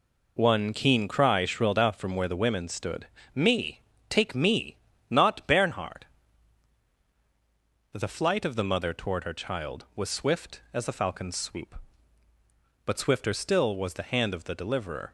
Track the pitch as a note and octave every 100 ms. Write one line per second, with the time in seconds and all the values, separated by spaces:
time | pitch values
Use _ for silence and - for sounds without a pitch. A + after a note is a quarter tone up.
0 | _ _ _ - A#2 G#2+ G#2 G#2+ C#3 B2
1 | G2+ - C#3 G2 F2+ - A2+ G2+ A2+ G2+
2 | F#2+ F#2 F#2 F2+ A2+ G2+ E2+ - F#2 E2+
3 | - - - - F#3+ A#3+ D#2+ - _ _
4 | _ - A3 B2 F3+ G3+ - - _ _
5 | _ B2 G3 - - D#3+ F#3+ G2+ D#2+ -
6 | - _ _ _ _ _ _ _ _ _
7 | _ _ _ _ _ _ _ _ _ G2
8 | G#2 - D#3+ G3+ F3 A2+ G2 F#2 G2+ F#2+
9 | - F2+ E2+ E2 - F2+ D2 C#2+ - -
10 | F#2+ - C3+ E3+ - - - B2 A#2+ -
11 | F#2+ - F#2 - - F2+ - - - _
12 | _ _ _ _ _ _ _ _ - -
13 | - C3 A2 G2 - F#3+ B2 F#2+ F#2+ -
14 | - B2 A2 F2+ - F2 F#2 C3 F#2+ C#2+
15 | G1+